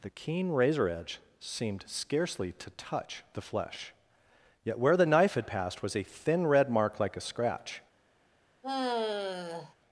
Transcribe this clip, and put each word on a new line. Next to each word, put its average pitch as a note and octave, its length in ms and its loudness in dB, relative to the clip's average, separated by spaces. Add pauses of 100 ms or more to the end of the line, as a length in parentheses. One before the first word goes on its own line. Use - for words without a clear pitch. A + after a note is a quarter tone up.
The G2+ 80 -10
keen F3+ 400 -4
razor C3+ 400 4
edge E2+ 300 -6 (200)
seemed - 480 -6
scarcely C#3+ 640 -2
to - 180 -14
touch - 520 -8 (100)
the - 80 -6
flesh, - 520 -6 (680)
yet A2 160 -2
where C#3+ 180 6
the F3+ 80 8
knife E3 300 6
had A#2 120 -2
passed F#2 360 -4
was G2+ 120 -4
a G2+ 100 0
thin E3+ 420 0
red C#3 240 6
mark G#2+ 300 2
like G2+ 160 0
a - 60 -8
scratch. - 600 -4 (2000)